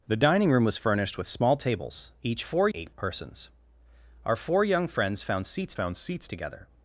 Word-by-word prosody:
The 110 - +1
dining 155 - +5
room 125 -3 +6
was 105 - +3
furnished 105 -3 0
with - - -5
small - - +4
tables - - -2
each 115 -1 -2
four 190 +5 +2
eight 80 - -11
persons. - - -4 0.8
Our 115 - +2
four 185 - +2
young 175 -4 +2
friends 100 - -1
found 95 0 -2
seats 190 -1 -1
found 90 0 -3
seats 175 -1 -5
together. - - -9
125 Hz, 185 wpm, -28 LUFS, -, 0.8 s, room